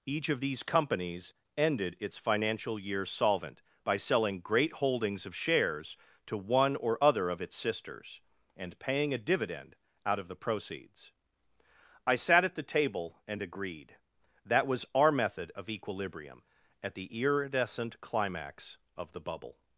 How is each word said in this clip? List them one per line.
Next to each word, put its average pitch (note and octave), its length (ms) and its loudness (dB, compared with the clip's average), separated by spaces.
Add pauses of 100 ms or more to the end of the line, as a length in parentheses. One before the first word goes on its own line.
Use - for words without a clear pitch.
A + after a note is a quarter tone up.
Each D3 240 -2
of C3+ 120 2
these C3+ 240 -2
companies F2+ 680 0 (240)
ended B2 420 0
its G2+ 160 -6
financial G#2+ 640 0
year G2 260 -2
solvent F#2 560 0 (220)
by G2+ 140 2
selling G#2 420 2
great B2 340 2
holdings A2 520 0
of F#2 100 -10
shares F#2 640 0 (280)
to A2 120 -4
one C3 400 4
or A2+ 260 0
other A2 260 6
of F2+ 120 -2
its - 140 -8
sisters, - 680 -6 (340)
and F2+ 240 -10
paying C#3+ 340 0
a B2 40 -2
dividend G2+ 580 -4 (280)
out G2+ 140 2
of F2 100 -8
the F#2 80 -8
proceeds. - 760 -6 (920)
I - 80 4
sat F3 300 6
at F#3 100 -4
the D3+ 80 -6
table G2 640 0
and G2+ 160 -4
agreed. E2+ 540 -8 (480)
That A#2+ 220 4
was B2+ 180 0 (100)
our D3 160 8
method A2 440 0
of F#2+ 140 -10
equilibrium F2+ 760 -8 (400)
at G2 120 -6
the F#2+ 120 -6
iridescent C3 920 -2
climax F2+ 800 -4 (180)
of F2 160 -8
the F2 80 -10
bubble. D#2+ 380 -8 (180)